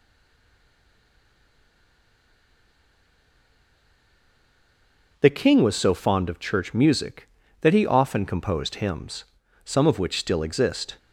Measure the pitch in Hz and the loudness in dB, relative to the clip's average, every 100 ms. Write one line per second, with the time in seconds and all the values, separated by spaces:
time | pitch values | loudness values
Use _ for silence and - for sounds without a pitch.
0 | _ _ _ _ _ _ _ _ _ _ | _ _ _ _ _ _ _ _ _ _
1 | _ _ _ _ _ _ _ _ _ _ | _ _ _ _ _ _ _ _ _ _
2 | _ _ _ _ _ _ _ _ _ _ | _ _ _ _ _ _ _ _ _ _
3 | _ _ _ _ _ _ _ _ _ _ | _ _ _ _ _ _ _ _ _ _
4 | _ _ _ _ _ _ _ _ _ _ | _ _ _ _ _ _ _ _ _ _
5 | _ _ 143 143 269 285 120 - 104 90 | _ _ 2 4 4 4 4 2 0 2
6 | 113 95 90 85 - 101 - 110 151 127 | 0 0 -2 -6 -4 -4 -2 0 2 2
7 | - - - _ _ _ 156 208 208 131 | -4 -14 -20 _ _ _ 2 2 2 0
8 | 135 113 95 90 104 80 71 - 104 76 | 0 -2 -4 -4 -4 -4 -6 -6 -6 -6
9 | 64 - - _ _ _ - 135 156 120 | -12 -16 -18 _ _ _ -4 2 2 0
10 | 85 - - 87 80 - 113 - - - | -4 -6 -4 -4 -4 -2 -2 -2 -14 -16
11 | _ | _